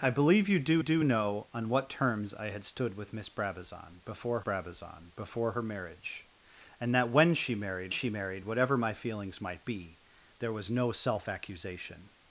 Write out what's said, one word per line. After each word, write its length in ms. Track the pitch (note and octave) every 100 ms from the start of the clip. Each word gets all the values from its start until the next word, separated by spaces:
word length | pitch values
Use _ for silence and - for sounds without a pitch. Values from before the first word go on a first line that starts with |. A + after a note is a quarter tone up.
I 60 | C3+
believe 400 | B2 D3 G#3 G3
you 80 | F#3+
do 260 | C3+ D#3+
do 260 | D3+ D#3+
know 440 | D3+ A2+ G#2 G#2 -
on 160 | A#2 A2+
what 180 | B2+ C3+
terms 460 | - C3 A2 G#2
I 160 | G2 G#2+
had 120 | G2+
stood 320 | G2 - A#2+
with 160 | G2 G#2
Miss 200 | A2 G2+
Brabazon 720 | - G2+ F2 E2+ E2+ E2 F2
before 360 | - G#2 B2 A#2+
Brabazon 760 | G#2+ G2 F2 E2+ E2+ E2 F2 -
before 380 | G2+ A#2 A#2
her 100 | A2
marriage, 640 | A2+ G#2 F2 E2 - - - _ - - - -
and 160 | A#2+
that 160 | B2 A#2+
when 240 | C3 E3+ D#3+
she 200 | - G#2+
married 380 | G2+ F#2 F#2
she 200 | - B2
married, 360 | G#2 G2 F#2+
whatever 340 | G2 A2+ B2+ C3+
my 160 | A2+
feelings 460 | G#2 A#2+ G#2+ G2 -
might 240 | F#2+ F2
be, 340 | - G#2+ E2+ D#2+ - - - -
there 140 | A#2
was 180 | G#2+ F#2+
no 220 | A#2+ B2
self 360 | A2 C3 G#2+ -
accusation. 840 | F#2+ - F2+ F#2+ F2+ - E2+ G2 - -